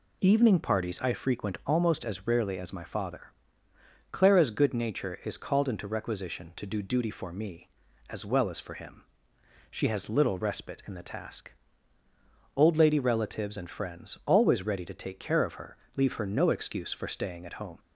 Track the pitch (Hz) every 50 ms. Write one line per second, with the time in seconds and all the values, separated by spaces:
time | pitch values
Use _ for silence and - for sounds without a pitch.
0 | _ _ _ _ - 185 208 214 240 226 196 165 - - 110 95 87 90 90 -
1 | - 131 113 - - 131 123 - - 104 92 - - - 151 170 175 170 160 -
2 | - 120 101 - - 117 120 120 110 98 95 92 92 87 101 90 85 - - 107
3 | 98 90 85 - - - _ _ _ _ _ _ _ _ _ _ - - - _
4 | _ _ - - 185 196 202 185 156 120 104 - 143 131 123 117 117 113 - -
5 | - 92 87 - - 113 - - - - 135 139 143 135 110 - - 101 107 110
6 | - - 110 92 95 85 - - 85 82 85 - - 95 104 104 95 95 127 123
7 | 120 110 - - 104 87 85 98 110 101 85 82 - _ _ _ _ _ _ _
8 | _ - - 95 - 101 117 135 120 95 85 - - - 80 - - - - -
9 | - _ _ _ _ _ _ _ _ _ _ - - _ - - - 117 110 98
10 | - - 110 135 147 117 95 92 107 104 - - - - 90 - - - 95 90
11 | 85 - - 95 92 - - - - - - _ _ _ _ _ _ _ _ _
12 | _ _ _ _ _ _ _ _ _ _ _ 139 147 165 160 156 160 156 151 147
13 | 123 123 117 113 113 - - - 104 104 104 101 87 - - - 101 90 85 90
14 | 95 - - - - - 156 208 240 190 131 104 92 104 101 90 87 80 90 -
15 | - 98 95 _ - - 156 160 120 85 - - - - - _ _ _ _ 131
16 | 135 131 - - 107 98 101 123 175 170 113 - - - - 95 85 - - -
17 | - 92 - - 113 95 87 85 87 87 - - 107 92 82 - _ _ _